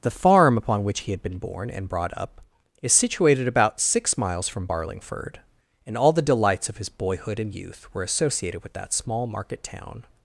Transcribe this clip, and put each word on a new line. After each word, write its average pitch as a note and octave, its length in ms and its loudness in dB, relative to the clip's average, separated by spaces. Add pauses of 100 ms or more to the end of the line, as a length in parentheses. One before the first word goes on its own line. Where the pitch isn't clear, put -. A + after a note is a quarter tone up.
The A#2+ 100 -2
farm F3+ 460 6
upon G#2+ 260 0
which G2+ 180 -2
he - 100 -6
had F#2+ 100 -4
been F#2 160 -6
born F#2 320 -8
and F#2+ 200 -10
brought F2 280 -4
up - 260 -10 (400)
is B2+ 100 0
situated C#3+ 560 4
about A#2+ 320 4
six - 360 0
miles F#2 320 -2
from F#2 200 -6
Barlingford, - 720 -6 (500)
and A2 100 -8
all C#3 160 6
the D#3+ 100 2
delights A2 460 2
of - 100 -10
his G2+ 120 -8
boyhood G2 500 -4
and G#2+ 140 -6
youth F#2 420 -14
were G2 80 -4
associated F#2 600 -2
with - 120 -16
that - 180 -8
small A#2+ 340 -4
market G#2+ 360 -8
town. - 420 -14 (220)